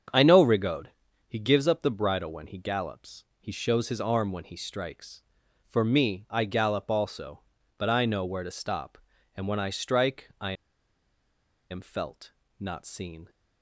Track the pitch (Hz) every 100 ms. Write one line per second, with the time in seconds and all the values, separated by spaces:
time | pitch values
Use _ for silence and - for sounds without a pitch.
0 | - 131 147 185 131 107 92 76 - _
1 | _ _ _ 110 107 143 143 160 143 101
2 | 101 95 82 80 76 95 95 98 82 -
3 | - - _ _ - - - 117 113 110
4 | 104 117 101 90 - 87 - 101 85 73
5 | - - _ _ _ _ _ 120 113 139
6 | 123 95 - 113 107 110 110 104 - 107
7 | 104 - 71 73 _ _ _ _ 104 120
8 | 120 104 92 92 87 - - 90 65 -
9 | _ _ _ - 98 104 98 - - 127
10 | 131 - - _ 98 95 _ _ _ _
11 | _ _ _ _ _ _ _ 90 - -
12 | 80 - - _ _ _ 98 87 - -
13 | 90 82 87 _ _ _